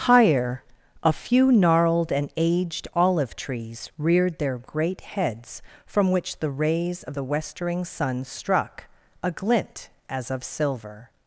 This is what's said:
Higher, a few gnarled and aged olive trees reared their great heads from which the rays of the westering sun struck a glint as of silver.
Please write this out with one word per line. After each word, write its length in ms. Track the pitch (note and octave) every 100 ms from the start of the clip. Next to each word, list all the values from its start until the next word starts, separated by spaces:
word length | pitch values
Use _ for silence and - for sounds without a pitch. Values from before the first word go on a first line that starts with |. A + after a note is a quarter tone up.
Higher, 580 | - B3 G#3+ C3+ B2 B2+ _ - _ -
a 100 | -
few 380 | - - B3+ C4
gnarled 600 | A#3 F3 E3 E3+ E3+ E3
and 200 | C#3+ C#3+
aged 520 | - E3 F3 F3+ - -
olive 400 | E3+ F#3 F3+ C3
trees 560 | - - B2 A2+ A2+ - -
reared 400 | D#3 F3 F3+ D#3+
their 180 | C#3+ B2+
great 440 | - D3+ E3 F#3+
heads 600 | - - D#3 A2+ B2 - - -
from 240 | - G#3 F#3+
which 300 | F3+ - -
the 100 | D3+
rays 540 | C3+ D3+ E3 F3 F3
of 140 | -
the 100 | C#3
westering 600 | C3+ D3 - - F3 F3
sun 400 | F3+ - C3+ B2+
struck 600 | C3 - - F3+ G#2+ - - _ _ _
a 80 | F3+
glint 560 | D#3+ G3+ A#3 - - - _ -
as 220 | C3 A#2+
of 140 | C3
silver. 680 | - - D3 B2+ A2 G#2 B2+ _